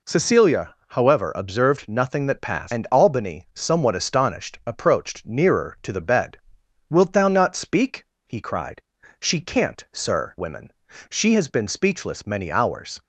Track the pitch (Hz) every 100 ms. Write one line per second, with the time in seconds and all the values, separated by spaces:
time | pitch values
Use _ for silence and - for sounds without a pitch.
0 | - 175 - 233 208 107 87 _ _ -
1 | 123 143 87 - 98 98 131 143 - 110
2 | 131 151 139 127 - 82 78 120 104 131
3 | 185 131 98 78 - - - 170 127 90
4 | - 131 131 - - - - - 170 113
5 | - - - 117 180 104 73 - - 95
6 | 82 120 - - _ - _ _ _ 160
7 | 190 208 196 190 180 - - 180 262 -
8 | _ _ _ 113 - 92 67 - _ _
9 | - _ - 165 - 254 175 - - -
10 | - 87 60 - 85 67 - _ _ -
11 | - - 220 220 147 127 104 - 196 185
12 | 90 71 - 104 87 90 113 60 - -